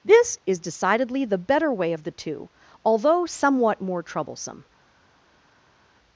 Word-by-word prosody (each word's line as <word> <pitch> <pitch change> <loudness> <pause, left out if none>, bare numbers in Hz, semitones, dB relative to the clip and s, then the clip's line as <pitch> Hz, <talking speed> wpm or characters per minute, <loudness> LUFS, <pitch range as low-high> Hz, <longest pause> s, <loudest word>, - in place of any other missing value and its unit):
This 470 +5 +6
is 190 -2 0
decidedly 220 - -1
the 200 -5 -1
better 285 - +1
way 175 -9 -1
of 160 -2 -6
the 170 - -8
two, 155 -3 -10 0.3
although 300 +11 +3
somewhat 260 -10 +2
more 180 -2 -5
troublesome. - - -9
220 Hz, 125 wpm, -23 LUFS, 180-280 Hz, 0.3 s, This